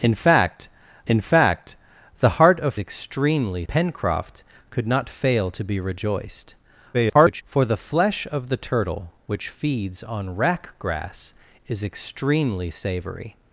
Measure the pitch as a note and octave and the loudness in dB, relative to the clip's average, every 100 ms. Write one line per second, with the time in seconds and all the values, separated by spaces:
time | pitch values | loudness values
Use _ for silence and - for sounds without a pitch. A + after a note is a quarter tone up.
0 | A#2 A2 E3+ D#3 F2+ - - _ - - | 2 2 4 6 4 -2 -20 _ -20 -12
1 | - A2+ - E3 A#2+ F2 - - _ - | 0 0 4 4 4 2 -8 -20 _ -20
2 | - - A#2+ - E3 E3+ D3 - F#2 - | -20 2 2 6 6 6 -2 -4 -8 -10
3 | - - C#3+ D#3 A2 F2+ E2+ D#3 F3 - | -8 -2 0 2 0 -4 -2 0 0 -2
4 | F#2 D#2+ - - _ - _ - A2 C3 | -2 -2 -4 -18 _ -20 _ -4 0 -2
5 | - - C3 A#2+ F#2 - G2 G2+ F#2 F2+ | -2 -2 0 2 0 -4 -4 -2 -4 -4
6 | G#2+ G2 - - - - _ _ _ B2 | -2 -4 -6 -14 -16 -20 _ _ _ 0
7 | A2+ D3 E3+ - _ C#3+ A#2 G#2+ - D3+ | 4 6 6 4 _ 0 0 0 0 2
8 | G3+ - - D3 B2 C3 - B2 F2+ E2 | 2 0 -6 -6 -4 -6 -2 -2 0 -4
9 | F2 _ - G#2 - - D3+ C3 G2 F#2 | -8 _ -8 -6 -6 -6 -4 -2 -4 -8
10 | A2 A2 F#2+ F2+ C#3+ F3 - _ F#2+ D#2 | -8 -8 -6 0 0 0 -8 _ -4 -4
11 | D#2+ - - - _ _ - G#2 G2+ - | -6 -12 -14 -16 _ _ -8 -6 -6 -6
12 | - - C#3 D#3 C#3 F#2+ F2+ - G2 F2+ | -12 -4 0 0 0 -2 -6 -6 -4 -4
13 | F2 F2+ G2+ _ _ | -6 -10 -14 _ _